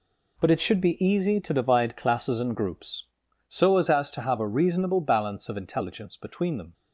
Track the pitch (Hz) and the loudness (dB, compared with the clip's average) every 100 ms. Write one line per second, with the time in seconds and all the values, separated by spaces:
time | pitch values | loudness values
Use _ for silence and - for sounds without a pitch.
0 | _ _ _ _ 160 160 - 202 180 - | _ _ _ _ 2 2 2 2 2 2
1 | 185 202 190 208 - 139 120 123 120 - | 2 2 2 0 0 0 4 4 2 0
2 | 127 120 - 117 123 110 98 80 - - | 0 0 0 -2 -2 -2 -2 -4 -10 -10
3 | - _ _ _ _ - 185 190 170 143 | -12 _ _ _ _ 0 4 4 4 2
4 | 143 - 120 113 107 117 180 175 185 185 | 0 -6 -4 -2 0 0 0 0 0 -2
5 | 143 113 104 101 - 101 92 - 95 - | 0 0 0 -6 -6 -8 -6 -6 -6 -8
6 | 101 - - - 175 131 82 _ _ | -14 -12 -14 -4 -4 -4 -8 _ _